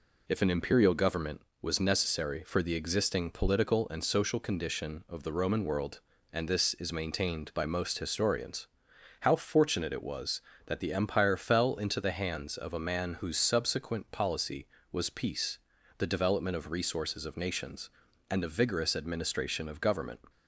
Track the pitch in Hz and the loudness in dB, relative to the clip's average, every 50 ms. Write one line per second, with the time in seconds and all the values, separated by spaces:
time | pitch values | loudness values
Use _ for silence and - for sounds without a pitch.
0 | _ _ _ _ _ - 92 - 104 90 87 85 - - 120 127 104 95 87 78 | _ _ _ _ _ -4 0 2 4 2 2 2 2 4 6 8 8 6 6 6
1 | 95 95 - 87 76 76 76 - _ _ _ _ - 85 82 - 95 98 95 - | 2 2 2 0 -2 -2 -6 -8 _ _ _ _ -2 -2 0 2 4 4 4 4
2 | - - - - 80 73 71 80 80 - - 98 87 87 82 82 78 82 87 101 | 2 2 0 0 -2 -2 -4 -6 -8 0 0 0 2 2 -2 -2 -2 0 0 2
3 | - - - 92 87 82 - - - - 98 101 107 - 113 110 110 - 78 85 | 2 2 0 0 -2 -2 -2 0 2 2 4 2 4 2 2 2 2 -2 -4 -4
4 | - - - 104 104 - - 117 - - 101 85 82 78 - - 82 78 78 80 | -2 2 2 2 2 2 -2 -4 -2 -2 -2 -2 0 -2 -4 -4 -4 -6 -8 -8
5 | - - 87 80 71 80 76 87 92 95 104 110 98 76 73 71 71 71 - - | -10 -10 -10 -6 -6 -4 -2 0 2 2 2 2 2 0 0 0 -2 -4 -6 -14
6 | _ _ _ _ _ _ - 82 82 80 92 90 - - - - 90 82 85 80 | _ _ _ _ _ _ -4 -4 0 0 2 2 2 0 0 -2 -4 -4 -4 -2
7 | 80 80 - - 98 90 85 78 76 - _ 82 76 76 85 90 85 - - - | -4 -4 -2 -2 0 0 0 -4 -6 -4 _ -2 -2 0 0 -2 -2 -2 -4 -4
8 | 80 - - - 107 107 85 60 - - - - - _ _ _ _ _ - - | -2 -4 0 0 2 2 2 0 -4 -8 -8 -10 -10 _ _ _ _ _ -20 -20
9 | - - - _ - 123 - - - - - 156 151 147 - - 82 76 67 - | -20 -20 -16 _ 4 4 4 4 0 4 6 6 6 6 2 -2 -2 -2 -4 -4
10 | - 71 71 65 - - - - _ - - - - - 85 - 95 76 78 95 | -4 -6 -6 -6 -4 -4 -6 -6 _ -18 -20 -20 -6 -6 -6 -4 -2 -2 0 0
11 | 107 101 - 110 101 101 95 90 - - 117 113 120 131 - - 104 98 - 107 | 0 2 4 4 4 4 2 0 2 2 4 4 4 2 0 -2 -2 -2 -2 0
12 | 98 95 87 90 98 90 82 73 71 - - - - 82 - 82 82 85 90 90 | -2 -2 -2 0 -2 -2 -2 -4 -6 -8 -8 -6 -6 -6 -4 -4 -2 -2 -2 -2
13 | 90 87 87 - - 87 80 - - - - 117 117 - - 131 - - 117 107 | -2 -4 -4 -4 -4 -2 2 4 4 4 4 4 2 0 -2 -2 -4 -4 -6 -6
14 | - _ - - 104 95 82 - - - - - - _ _ _ _ _ - 87 | -6 _ -2 0 0 0 2 -2 -2 -4 -6 -10 -10 _ _ _ _ _ -4 -2
15 | 87 - _ - - 104 76 - - - - - _ _ _ _ _ - _ _ | -2 -2 _ -2 -4 -4 -2 -2 -4 -4 -6 -10 _ _ _ _ _ -20 _ _
16 | 98 82 98 85 92 92 101 87 73 95 90 82 73 73 82 90 87 - - 82 | -2 -2 0 2 2 2 2 2 0 -2 -4 -4 -4 -4 -4 -2 -2 -2 -2 -2
17 | 78 - - 78 76 78 - 82 87 90 - - - - - - - - _ _ | -4 -4 -6 -6 -8 -8 -6 -4 -4 -4 -4 -4 -6 -8 -10 -12 -14 -14 _ _
18 | _ _ _ _ _ _ 98 95 85 82 80 98 123 120 101 82 80 - - 82 | _ _ _ _ _ _ -2 -2 -2 -2 2 0 0 2 2 -2 0 0 -2 -2
19 | 76 82 85 82 82 - - - 65 - - - 80 78 76 76 - 107 101 87 | -2 -2 -4 -2 -2 -2 -2 -2 -2 -2 -4 -6 -6 -8 -6 0 0 0 0 0
20 | 65 60 58 - - - _ _ _ | -4 -8 -10 -12 -16 -20 _ _ _